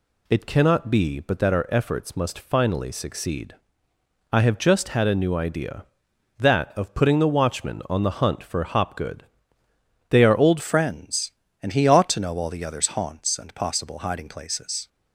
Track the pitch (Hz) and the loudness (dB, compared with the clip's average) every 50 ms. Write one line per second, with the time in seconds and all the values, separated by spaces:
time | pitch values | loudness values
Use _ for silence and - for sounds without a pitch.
0 | _ _ _ _ _ _ 117 113 - - - 147 147 160 170 - - 113 117 110 | _ _ _ _ _ _ 0 0 0 0 2 4 4 4 4 2 0 2 2 2
1 | 90 76 71 71 - - 95 - 104 98 92 87 - - - 120 - - - 62 | 2 2 -2 -6 -4 -6 -2 0 2 2 2 2 0 0 -2 -2 -2 -2 -6 -6
2 | - - - 92 85 87 - - - _ - 131 127 113 90 69 64 65 - - | -6 -8 -6 -4 -4 -4 -6 -12 -6 _ 0 2 2 2 0 -2 -6 -8 -10 -10
3 | - 73 - - - 92 76 64 55 - - _ _ _ _ _ _ _ _ _ | -12 -10 -10 -8 -6 -6 -6 -6 -8 -14 -18 _ _ _ _ _ _ _ _ _
4 | _ _ _ _ _ _ - 113 110 123 107 - - 170 190 190 - - - 123 | _ _ _ _ _ _ 0 2 2 2 0 2 2 2 2 2 0 -4 -2 0
5 | 107 107 101 95 92 90 90 85 82 85 80 82 69 - - - - _ _ _ | 0 2 2 2 0 0 0 -2 -2 -4 -4 -6 -8 -8 -10 -12 -18 _ _ _
6 | _ _ _ _ _ _ _ - 117 139 123 87 - - - 107 98 - _ - | _ _ _ _ _ _ _ 2 2 4 4 4 0 -4 -6 -8 -8 -8 _ 0
7 | 139 139 147 151 156 156 147 143 135 123 - - - 67 57 53 - - 90 98 | 2 2 4 4 2 2 2 2 2 2 0 -4 -10 -10 -10 -10 -6 -4 -2 0
8 | 101 98 92 - 127 104 76 - - - - 90 82 - - 113 95 - - - | 0 0 0 0 0 0 0 -2 -10 -6 -6 -6 -6 -2 0 -2 -2 -2 -4 -8
9 | 80 - 50 - _ _ _ _ _ _ _ _ _ _ _ _ _ _ _ _ | -8 -8 -8 -12 _ _ _ _ _ _ _ _ _ _ _ _ _ _ _ _
10 | _ _ - 123 120 110 107 - 143 160 170 151 - - - 156 165 135 85 76 | _ _ 4 6 6 6 6 6 4 4 4 2 -2 0 0 0 0 0 -6 -10
11 | 82 - - - - - _ _ _ _ _ _ - 101 92 139 143 139 139 165 | -12 -8 -8 -8 -8 -8 _ _ _ _ _ _ -10 -4 -2 2 4 6 6 6
12 | 180 - - - 98 87 85 87 82 82 87 87 85 80 76 73 - - - 107 | 6 2 -2 -4 -4 -4 -4 -4 -6 -6 -6 -8 -8 -8 -4 -4 -4 -4 -4 -6
13 | 92 76 78 80 - - - - - 87 _ - 98 87 - - 85 78 80 82 | -6 -6 -10 -8 -6 -6 -6 -6 -8 -18 _ -6 -6 -4 -4 -6 -8 -8 -12 -8
14 | - 92 90 85 80 78 - 78 78 80 - - - - - - - _ _ _ | -6 -6 -6 -6 -8 -14 -14 -16 -10 -10 -10 -10 -8 -10 -10 -10 -10 _ _ _
15 | _ _ | _ _